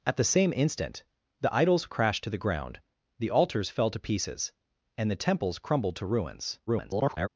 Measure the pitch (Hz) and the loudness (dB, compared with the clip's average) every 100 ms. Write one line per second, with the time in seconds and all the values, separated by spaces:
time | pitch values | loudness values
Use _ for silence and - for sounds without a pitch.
0 | - 127 117 185 190 123 151 - 65 - | 0 0 2 4 4 2 0 0 -6 -6
1 | _ _ _ _ - 120 170 175 - - | _ _ _ _ 0 2 4 4 2 2
2 | 110 104 - 98 107 80 65 57 _ _ | 2 2 -4 -2 0 -2 -4 -12 _ _
3 | _ _ 113 120 175 113 95 - 113 107 | _ _ 0 2 2 0 -2 0 0 0
4 | - 104 - 60 - _ _ _ _ - | -2 -2 -2 -6 -8 _ _ _ _ -4
5 | 107 98 - 190 95 85 - 147 95 87 | -2 0 0 0 -2 -4 -2 0 0 -4
6 | 95 117 78 50 - - - 117 55 101 | -2 -2 -2 -6 -10 -8 -2 -2 0 -2
7 | 143 - 95 | -2 -2 -4